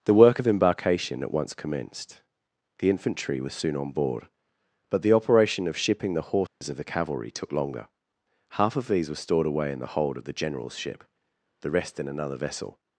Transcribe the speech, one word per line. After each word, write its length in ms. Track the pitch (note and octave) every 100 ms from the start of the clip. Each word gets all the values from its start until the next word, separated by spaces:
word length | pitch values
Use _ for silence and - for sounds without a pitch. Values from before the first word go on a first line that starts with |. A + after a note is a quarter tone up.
The 100 | -
work 260 | G#2 A#2 B2
of 80 | B2
embarkation 720 | G2+ F#2 F2 F#2 F2+ - B1
at 100 | C2
once 220 | D2+ -
commenced. 680 | - D#2 D2 G#1+ - - - _ _ _ _ _ _
The 120 | F#2
infantry 520 | F#2+ A#2+ E2+ - C2+
was 120 | C2+
soon 220 | - D#2+ C#2+
on 160 | C#2+
board, 380 | C#2 C#2 A#1 - _ _ _ _ _ _
but 120 | G2
the 100 | G#2+
operation 560 | A2 - A#2 G#2+ - F2
of 100 | D#2
shipping 360 | - G#2 G2+
the 80 | E2
horses 480 | - G2 F2+ _ D2+
of 80 | C2+
the 80 | -
cavalry 440 | E2+ D#2+ C2+ A1+
took 220 | - -
longer. 380 | D2 C#2+ B1 G#1+ _ _ _ _ _ _
Half 260 | - G#2 C#3
of 100 | A#2
these 220 | F#2+ D2+
were 60 | D2+
stored 300 | - E2 D#2
away 280 | D2 D2
in 60 | C2+
the 80 | B1+
hold 280 | - D2 B1
of 80 |
the 80 | C#2+
general's 460 | C#2+ D#2 C2+ A#1 -
ship, 260 | - G1+ - _ _ _ _ _
the 100 | D2+
rest 300 | E2+ F2 -
in 80 | C#2
another 300 | C#2+ D2 C2
vessel. 420 | C#2+ - G1+ - _